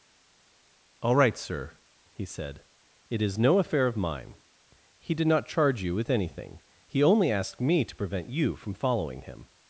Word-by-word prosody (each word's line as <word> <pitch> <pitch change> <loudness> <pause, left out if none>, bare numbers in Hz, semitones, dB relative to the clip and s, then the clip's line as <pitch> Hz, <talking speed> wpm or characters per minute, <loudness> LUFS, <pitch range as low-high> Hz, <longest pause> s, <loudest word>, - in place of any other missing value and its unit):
"All 120 +3 +3
right, 135 -6 +6
sir," - - -8 0.3
he - - -8
said, 70 - -10 0.5
"it 110 -3 -2
is 105 0 -1
no 130 - +6
affair 150 -8 +2
of 120 -2 -2
mine; 80 -9 -5 0.6
he 165 - -4
did 160 0 0
not 160 -1 +3
charge 140 - +1
you 90 -1 -2
with 115 +6 -2
anything 100 -9 -3 0.3
he 135 +10 0
only 190 - +6
asked 95 -2 -3
me 145 +1 +2
to - - -14
prevent 95 -2 -5
you 140 -1 0
from 100 -2 -9
following 95 - -2
him." - - -16
120 Hz, 175 wpm, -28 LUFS, 95-145 Hz, 0.6 s, right